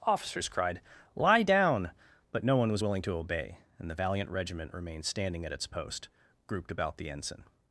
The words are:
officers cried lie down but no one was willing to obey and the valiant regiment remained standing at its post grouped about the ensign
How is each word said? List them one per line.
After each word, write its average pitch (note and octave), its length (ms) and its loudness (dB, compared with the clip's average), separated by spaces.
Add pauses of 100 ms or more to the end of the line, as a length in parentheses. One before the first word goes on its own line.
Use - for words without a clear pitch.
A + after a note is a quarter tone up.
officers - 460 -2
cried F2+ 320 -2 (340)
lie G#3 280 6
down F3 480 4 (400)
but A#2 140 0
no C3 100 6
one A#2 160 6
was G#2+ 140 0
willing G2+ 220 0
to F#2+ 120 -2
obey E2 440 -4 (200)
and E2 100 -8
the D#2+ 60 -6
valiant F#2+ 340 0
regiment F2 460 -6
remained E2 300 -8
standing F2 400 -2
at D2+ 80 -6
its - 140 -6
post - 420 -8 (400)
grouped F#2+ 240 -6
about D#2+ 240 -4
the D#2+ 120 -8
ensign - 360 -10 (260)